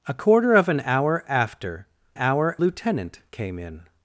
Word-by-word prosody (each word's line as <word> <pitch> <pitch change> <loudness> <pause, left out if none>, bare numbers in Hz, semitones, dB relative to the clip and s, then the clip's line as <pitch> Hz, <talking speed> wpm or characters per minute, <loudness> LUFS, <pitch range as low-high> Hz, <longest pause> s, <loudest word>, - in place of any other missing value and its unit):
A 140 - -6
quarter 225 - +4
of 195 -3 +6
an 150 -6 0
hour 140 +6 0
after, 105 -8 -4 0.3
hour 140 +6 0
Lieutenant 180 - -3
came 95 -6 -9
in. 85 -2 -15
140 Hz, 150 wpm, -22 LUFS, -, 0.3 s, of